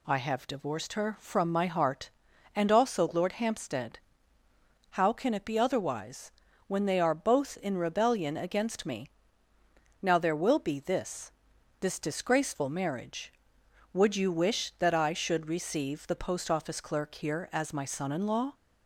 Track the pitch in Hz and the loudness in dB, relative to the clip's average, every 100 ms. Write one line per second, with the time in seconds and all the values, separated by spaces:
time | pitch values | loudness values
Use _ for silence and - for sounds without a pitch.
0 | - 139 131 135 - 139 143 156 - 220 | 0 -2 0 -4 -4 -8 -6 -6 -6 -4
1 | 214 208 - 208 170 170 180 165 139 135 | -4 -6 -2 0 2 2 0 2 2 0
2 | - _ _ _ - - 208 220 262 - | -12 _ _ _ -10 -2 6 6 6 2
3 | 165 170 180 - 226 220 - 135 113 - | 2 2 0 0 -4 -4 -4 -4 -4 -12
4 | _ _ _ _ _ _ _ _ _ - | _ _ _ _ _ _ _ _ _ 2
5 | 196 240 262 208 214 220 254 254 170 117 | 2 2 -2 -2 -2 0 2 2 0 -4
6 | 107 135 - _ _ _ _ 196 202 185 | -8 -16 -18 _ _ _ _ 0 2 4
7 | 165 160 214 262 277 - 202 190 170 170 | 4 2 4 4 2 -8 -4 -2 -2 2
8 | 233 226 147 156 180 208 226 - 160 110 | 2 2 -2 -4 -4 -2 -4 -6 -8 -8
9 | - _ _ _ _ _ _ _ _ _ | -10 _ _ _ _ _ _ _ _ _
10 | 190 175 170 151 190 302 - 143 - 180 | 2 4 4 2 4 4 2 -4 -2 -2
11 | 104 - - _ _ _ _ _ 185 - | -2 -12 -16 _ _ _ _ _ -4 -2
12 | 160 - - 262 269 - 135 165 185 123 | -6 -6 2 2 2 -4 -4 -2 -2 -4
13 | 131 - - _ _ _ _ _ _ 180 | -8 -14 -14 _ _ _ _ _ _ 2
14 | 214 202 190 165 180 254 - _ 175 165 | 4 4 0 2 2 0 -6 _ 2 4
15 | 156 170 - 165 156 175 - 160 139 147 | 2 0 0 -2 0 -6 -4 -4 -4 -6
16 | - 170 - 180 - 160 - 160 - 151 | -6 -4 -2 -4 0 -2 -2 -10 -4 -4
17 | 147 - 151 156 - 156 156 147 139 - | -4 -6 -4 -4 -4 -6 -4 -6 -6 -6
18 | 139 151 208 220 269 - _ _ | -4 -2 -2 -2 -2 -8 _ _